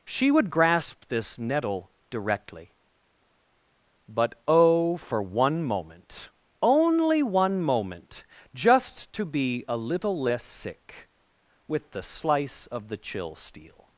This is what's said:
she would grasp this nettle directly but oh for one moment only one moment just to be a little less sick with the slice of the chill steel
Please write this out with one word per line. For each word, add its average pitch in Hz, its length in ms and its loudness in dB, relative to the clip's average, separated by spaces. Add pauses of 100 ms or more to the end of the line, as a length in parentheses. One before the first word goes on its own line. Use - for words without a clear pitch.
she - 260 2
would 285 180 4
grasp 165 560 2
this 113 320 -4
nettle 117 540 -4 (180)
directly 98 680 -6 (1300)
but 113 400 -2
oh 170 500 4
for 113 240 -4
one 127 420 0
moment 87 680 -8 (320)
only 320 600 4
one 190 360 2
moment 110 640 -2 (300)
just 220 580 2
to 214 140 -4
be 131 420 -2
a 120 100 -2
little 170 420 -2
less 120 240 0
sick - 640 -14 (600)
with 151 220 -4
the 95 140 -8
slice 147 640 -2
of 110 240 -10
the 107 80 -6
chill 87 380 -8
steel - 520 -20 (120)